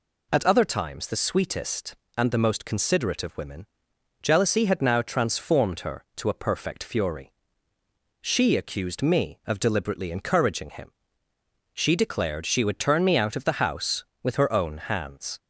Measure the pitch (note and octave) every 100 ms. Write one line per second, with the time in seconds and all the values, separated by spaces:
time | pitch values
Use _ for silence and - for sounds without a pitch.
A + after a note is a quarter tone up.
0 | _ _ _ D3 - G#3 G#3 G#2+ D#2+ C#2
1 | - G#2+ - F#3+ F#3 - - - - -
2 | _ - A#2+ A2+ A2+ G#2+ - G#2+ - F3+
3 | A2 E2 E2+ - D2 D2 G2 _ _ _
4 | _ _ - D#3+ G3 A3 G#3+ F#3+ C3 A#2+
5 | A#2 C3+ A#2 - - D#3 G#2 E2+ D#2 C2+
6 | _ - G#2+ - - F#2+ - - - A2+
7 | F#2+ D2+ C2+ _ _ _ _ _ _ _
8 | _ _ - - B3 A2+ - G#2 F2+ -
9 | C#3+ E3+ D#2+ - - G#2 A#2+ G#2+ F#2+ -
10 | F2+ F2 - F#3 B2 E2 D2 - - _
11 | _ _ _ _ _ _ _ - - E3+
12 | A3+ - E2 D2+ E2 - G#2 G2+ - D#3
13 | F#3 D3 G#2+ C3 - C#3+ A2+ C#2+ - -
14 | - _ B2+ - C#3 A2 E2 D2+ - G2+
15 | C#2+ C#2 - -